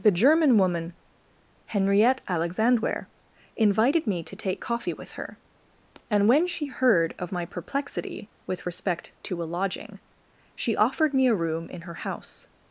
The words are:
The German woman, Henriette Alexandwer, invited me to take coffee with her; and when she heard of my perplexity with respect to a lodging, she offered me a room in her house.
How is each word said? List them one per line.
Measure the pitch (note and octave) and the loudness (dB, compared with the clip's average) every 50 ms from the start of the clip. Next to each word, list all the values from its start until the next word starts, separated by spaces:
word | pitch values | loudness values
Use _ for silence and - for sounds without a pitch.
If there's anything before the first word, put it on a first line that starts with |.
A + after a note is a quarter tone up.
The | - G#3+ | 4 4
German | F3+ E3+ G#3 C#4 D#4+ E4+ D#4+ C#4+ A#3+ | 4 6 4 4 6 6 4 4 6
woman, | G#3 F#3+ F3+ F3 E3 E3 E3+ - _ _ _ _ _ _ _ _ _ _ _ _ _ _ | 4 4 2 0 -2 -4 -8 -10 _ _ _ _ _ _ _ _ _ _ _ _ _ _
Henriette | - - G3+ F#3+ G3 G3 G3+ G#3+ B3 C4 - _ | -4 -2 0 2 4 4 4 4 4 2 0 _
Alexandwer, | - F#3 D#3+ E3 E3+ F3 - A3 A#3+ B3+ A3+ G#3+ - - - F#3+ - _ _ _ _ _ _ - _ _ | -4 -2 -2 -2 -2 -2 0 2 2 2 2 0 -2 -4 -4 -8 -12 _ _ _ _ _ _ -20 _ _
invited | - A3+ G#3 F#3+ A3 A3+ C4 D4 D#4+ - | 2 2 4 4 4 2 4 2 2 2
me | A3 F#3 F3 E3+ | 2 -2 -2 -4
to | - - | -8 -12
take | - - G3 F3+ - | -6 -4 -4 -4 -4
coffee | - - A#3 A#3+ - F3+ D#3 | -4 -6 -4 -4 -2 -6 -6
with | - - - | -6 -10 -12
her; | - - - - G#3+ _ _ _ _ _ _ _ _ _ _ _ _ - _ _ | -8 -8 -8 -8 -10 _ _ _ _ _ _ _ _ _ _ _ _ -20 _ _
and | G#3+ G3+ G3+ | 2 4 4
when | G#3 B3 D4+ F4+ | 4 4 4 2
she | F4 - - D4+ | 0 -2 -6 -6
heard | C#4 A#3+ - C4 B3+ G#3 E3+ E3 E3 - - | -6 -4 2 2 4 4 4 2 0 -2 -6
of | F3+ E3+ | -6 -4
my | - F3+ E3+ | -4 -4 -6
perplexity | E3+ - F#3 - - - C#4 C#4 - - F3+ - - - - G3+ _ _ _ _ | -4 -6 -8 -8 -2 -4 -4 -4 -2 -6 -6 -4 -4 -10 -10 -12 _ _ _ _
with | - F#3 - - | -6 -6 -4 -4
respect | F3+ - - - G3 F3 - - - _ _ | -6 -6 -2 -2 -2 -2 -2 -6 -18 _ _
to | - - F3+ E3+ E3+ | -8 -6 -4 -4 -4
a | D#3+ | -4
lodging, | E3+ F3 G3 F#3+ - - - - - - _ _ _ _ _ _ _ _ _ _ _ | -2 -2 -2 -2 -4 -6 -10 -12 -14 -16 _ _ _ _ _ _ _ _ _ _ _
she | - - A#3 - | -4 -2 -2 2
offered | - G#3+ B3+ - - D#4+ D4 C4+ | 2 2 2 2 0 0 2 2
me | C4 C4 | 2 2
a | B3+ A3+ | 2 2
room | F3+ E3 E3 D#3+ E3 E3+ - | 2 0 -2 -2 -4 -6 -8
in | - E3+ | -10 -10
her | E3 F3 E3 - | -10 -10 -12 -8
house. | - G2 F3 - - - - - - _ _ _ _ _ | -6 -6 -6 -6 -6 -8 -8 -8 -10 _ _ _ _ _